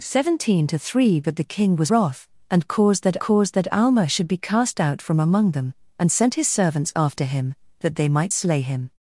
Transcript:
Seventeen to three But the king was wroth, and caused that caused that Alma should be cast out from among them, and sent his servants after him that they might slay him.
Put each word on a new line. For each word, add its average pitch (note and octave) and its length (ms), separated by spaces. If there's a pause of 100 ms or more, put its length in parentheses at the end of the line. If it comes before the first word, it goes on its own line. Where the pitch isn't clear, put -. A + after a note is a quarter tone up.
Seventeen C4 600
to D3+ 140
three A3+ 400
But D3+ 160
the D#3+ 80
king G3 320
was D#3 160
wroth, G3+ 420 (220)
and F3 160
caused G#3 380
that F#3 180
caused G#3 380
that F#3 180
Alma G#3+ 380
should E3+ 180
be F#3 80
cast A3+ 420
out D3 240
from D#3+ 160
among F3+ 340
them, C3 220 (240)
and F3 140
sent A#3+ 220
his D#4 160
servants D#3 440
after D3+ 300
him C3 320 (240)
that D#3 160
they D3 140
might D3+ 240
slay D#3 320
him. B2+ 260 (220)